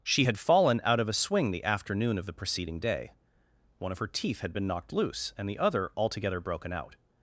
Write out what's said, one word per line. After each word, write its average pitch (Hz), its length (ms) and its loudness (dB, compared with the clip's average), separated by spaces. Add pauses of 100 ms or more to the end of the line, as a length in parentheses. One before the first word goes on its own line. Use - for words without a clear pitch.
She - 220 4
had 113 160 4
fallen 156 460 6
out 117 160 4
of 107 80 0
a 107 40 -2
swing 175 380 2
the 87 140 -4
afternoon 104 540 0
of 92 80 -4
the 87 60 -8
preceding 82 460 -4
day; 85 320 -2 (680)
one 95 140 -4
of 90 60 -8
her 110 80 -4
teeth - 340 -4
had 87 120 -4
been 98 140 -2
knocked 87 260 -4
loose - 440 -2
and 101 120 -4
the 101 100 -6
other 147 380 0
altogether 101 440 0
broken 87 320 -4
out. 76 240 -8 (260)